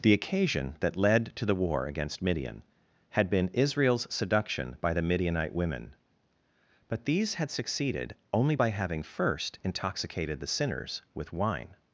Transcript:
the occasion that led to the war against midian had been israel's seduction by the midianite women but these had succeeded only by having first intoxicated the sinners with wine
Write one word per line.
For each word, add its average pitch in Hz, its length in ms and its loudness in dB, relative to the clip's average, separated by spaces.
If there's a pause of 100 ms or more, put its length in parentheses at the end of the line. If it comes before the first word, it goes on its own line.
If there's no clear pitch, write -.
the 107 120 8
occasion 90 640 0
that 85 180 0
led 113 380 4
to - 100 -4
the 101 100 4
war 80 300 0
against 73 380 -4
midian 67 400 -2 (480)
had 101 180 2
been 92 240 2
israel's 131 560 2
seduction 92 720 -2
by 85 120 2
the 85 80 2
midianite 85 520 2
women 69 400 -2 (960)
but 117 180 -6
these 202 300 0
had 156 160 -4
succeeded 110 640 -4 (180)
only 139 220 4
by 123 160 2
having 90 340 -2
first - 580 -2
intoxicated 90 800 -4
the - 80 -6
sinners 65 540 -4 (120)
with - 200 -8
wine 82 420 -2 (180)